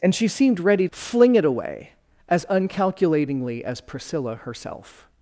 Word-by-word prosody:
And 185 +1 +3
she 225 - +1
seemed 245 +1 +2
ready 190 +1 +3
fling 245 0 +3
it 220 - +5
away 130 -6 -4 0.4
as 175 -2 +1
uncalculatingly 175 -10 -1
as 125 -1 -8
Priscilla 130 -3 -8
herself. 120 -1 -15
175 Hz, 140 wpm, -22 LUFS, 135-195 Hz, 0.4 s, it